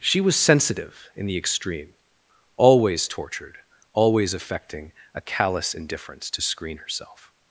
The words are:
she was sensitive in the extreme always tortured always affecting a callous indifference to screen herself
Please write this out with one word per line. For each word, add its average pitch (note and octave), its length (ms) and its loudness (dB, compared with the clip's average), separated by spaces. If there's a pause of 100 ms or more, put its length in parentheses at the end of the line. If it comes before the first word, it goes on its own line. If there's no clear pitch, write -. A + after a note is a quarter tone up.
she - 160 0
was F#3+ 160 2
sensitive - 800 2
in G2+ 120 -6
the F#2+ 100 -2
extreme D#2 560 -6 (640)
always A#2 500 6
tortured - 520 -12 (340)
always A2 400 4
affecting D#2+ 600 -10 (200)
a - 80 -10
callous F#2 540 -2
indifference D2+ 560 -10
to - 100 -8
screen D#2+ 360 -6
herself - 540 -14 (200)